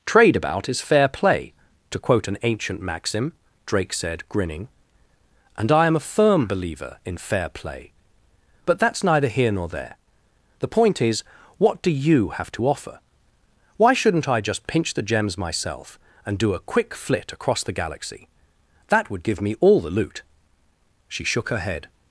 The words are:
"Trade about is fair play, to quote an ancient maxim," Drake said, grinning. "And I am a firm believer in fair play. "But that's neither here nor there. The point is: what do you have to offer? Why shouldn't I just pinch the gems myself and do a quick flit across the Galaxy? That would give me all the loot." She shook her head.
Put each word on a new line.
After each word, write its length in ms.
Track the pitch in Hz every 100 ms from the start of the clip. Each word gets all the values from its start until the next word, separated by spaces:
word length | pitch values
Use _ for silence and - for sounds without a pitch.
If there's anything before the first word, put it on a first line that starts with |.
"Trade 300 | - 220 226
about 320 | 101 71 87 -
is 140 | 123
fair 260 | - 147 139
play, 460 | - 196 107 - _ _ _ _
to 80 | -
quote 280 | - 120 -
an 100 | 98
ancient 380 | 117 110 - 92
maxim," 520 | 90 82 - 107 143 _ _ _
Drake 280 | - 101 95
said, 340 | - 85 82 -
grinning. 400 | 104 87 78 110 _ _ _ _ _ _ _ _ -
"And 140 | 110
I 160 | 151 165
am 80 |
a 120 | 160 -
firm 400 | - 214 185 104
believer 500 | 98 87 76 65 -
in 120 | - 85
fair 320 | - 101 82
play. 420 | - - 67 69 _ _ _ _ _ _ _
"But 140 | - 175
that's 240 | 180 -
neither 240 | 190 151 139
here 240 | 135 120
nor 160 | 98 85
there. 280 | 78 60 - _ _ _ _ _ _
The 80 | 131
point 340 | - 226 -
is: 220 | 113 110 - - - _
what 240 | 208 -
do 100 | 185
you 380 | 139 143 151 98
have 220 | - 87
to 140 | - 123
offer? 320 | 147 - - _ _ _ _ _ _ _ -
Why 160 | 226
shouldn't 340 | 247 226 175 143
I 140 | 117
just 260 | 107 98 -
pinch 260 | 165 160
the 100 | -
gems 340 | 104 113 104 92
myself 640 | 92 - - 69 - - _ _
and 120 | - 98
do 160 | 110
a 60 | 87
quick 340 | - 240 233
flit 380 | - - 92 -
across 320 | - - 117
the 100 | -
Galaxy? 540 | 95 82 71 - - _ _ _ _ _ _ _
That 200 | 214 214
would 140 | 92
give 180 | 113 107
me 140 | 101 110
all 200 | 185 202
the 100 | 80
loot." 320 | 98 87 - _ _ _ _ _ _ _ _ _
She 160 | -
shook 260 | - 120 -
her 100 | 117
head. 280 | 87 80 - _ _